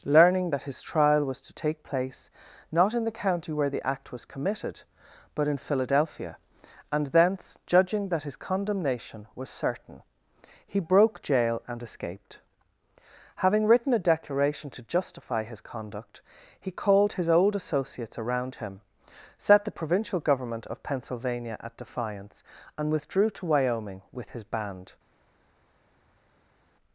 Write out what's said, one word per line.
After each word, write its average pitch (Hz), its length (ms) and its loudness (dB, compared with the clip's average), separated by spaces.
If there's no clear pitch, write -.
Learning 175 440 6
that 147 160 -2
his - 180 -6
trial 151 440 2
was 135 160 -6
to - 120 -14
take - 300 -4
place, - 460 -6
not 185 220 4
in 233 100 -2
the 220 160 -4
county 175 320 -2
where 151 180 2
the 135 160 -4
act - 280 -4
was 123 100 -8
committed, 139 600 -6
but 147 120 0
in 143 100 0
Philadelphia, 131 800 0
and 147 180 0
thence 170 580 2
judging 190 420 2
that 170 160 -2
his 143 140 -6
condemnation 180 1000 -2
was 127 140 -6
certain, - 520 -4
he - 140 -2
broke 196 420 4
jail 120 460 2
and 120 160 -6
escaped. - 560 -8
Having 208 280 2
written 240 280 4
a 226 60 2
declaration 147 680 0
to - 140 -10
justify - 600 -4
his 110 160 -8
conduct, 107 640 -10
he - 140 -6
called 202 420 4
his 170 140 -2
old 180 260 4
associates 139 640 -4
around 123 380 -4
him, 98 240 -8
set 202 300 6
the - 140 -8
provincial 175 420 0
government 123 460 0
of - 160 -10
Pennsylvania 120 760 -4
at - 180 -12
defiance, 107 640 -8
and 151 120 -2
withdrew 190 420 0
to - 140 -6
Wyoming 117 580 0
with 123 160 -10
his 110 160 -8
band. 98 480 -6